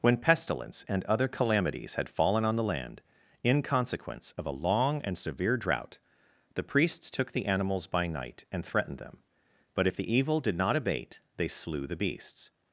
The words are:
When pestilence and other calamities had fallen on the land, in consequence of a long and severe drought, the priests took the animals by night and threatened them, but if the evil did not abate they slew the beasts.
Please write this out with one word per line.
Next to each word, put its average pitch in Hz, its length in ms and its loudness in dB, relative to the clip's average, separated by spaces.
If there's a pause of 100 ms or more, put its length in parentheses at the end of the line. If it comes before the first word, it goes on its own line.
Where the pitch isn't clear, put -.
When 120 160 6
pestilence 95 680 0
and 95 180 2
other 113 220 2
calamities 98 640 0
had - 160 -2
fallen 98 340 2
on 110 120 2
the 113 80 0
land, 65 380 -4 (420)
in 135 180 4
consequence 120 760 -2
of 78 80 -6
a 73 60 -2
long 110 520 2
and 92 140 -2
severe 90 400 0
drought, 76 420 -2 (560)
the - 80 0
priests - 460 0
took - 220 -4
the - 140 -2
animals 95 420 0
by 87 200 0
night 65 440 -6
and 87 140 -4
threatened 78 320 -2
them, - 220 -12 (540)
but 92 140 4
if 92 100 4
the 92 160 -4
evil 139 300 2
did 104 160 0
not 101 200 2
abate 95 440 -4 (160)
they 85 100 0
slew 73 380 -4
the 82 120 -6
beasts. - 540 -6 (220)